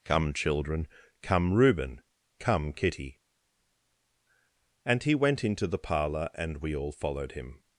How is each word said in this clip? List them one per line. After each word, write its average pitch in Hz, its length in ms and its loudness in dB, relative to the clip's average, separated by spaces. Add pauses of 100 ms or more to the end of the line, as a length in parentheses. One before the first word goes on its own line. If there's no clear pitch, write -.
'Come, 78 300 2
children. 76 540 -2 (340)
Come, 90 320 2
Reuben. 82 480 2 (360)
Come, 78 340 0
Kitty.' 71 480 -4 (1700)
"And 123 180 2
he 151 100 4
went 143 300 2
into 104 240 0
the 90 100 -2
parlour, 78 560 -2
and 80 240 -6
we 76 160 -4
all 71 180 -4
followed 69 400 -6
him. 65 300 -12 (160)